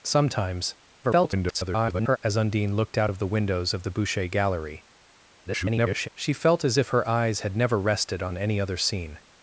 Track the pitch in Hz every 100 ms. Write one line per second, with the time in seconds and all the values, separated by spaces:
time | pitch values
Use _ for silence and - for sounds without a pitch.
0 | - 147 147 - 92 90 - - - -
1 | 120 170 180 98 87 - 92 92 113 90
2 | 113 131 110 107 107 107 101 101 107 113
3 | 107 95 98 107 101 92 90 98 95 98
4 | 104 - 90 101 101 90 78 78 - -
5 | - _ _ - - 95 104 113 117 -
6 | - - - 139 165 170 143 113 127 123
7 | 113 117 113 107 104 101 123 113 101 104
8 | - 90 90 90 104 101 98 90 - 98
9 | 80 76 - -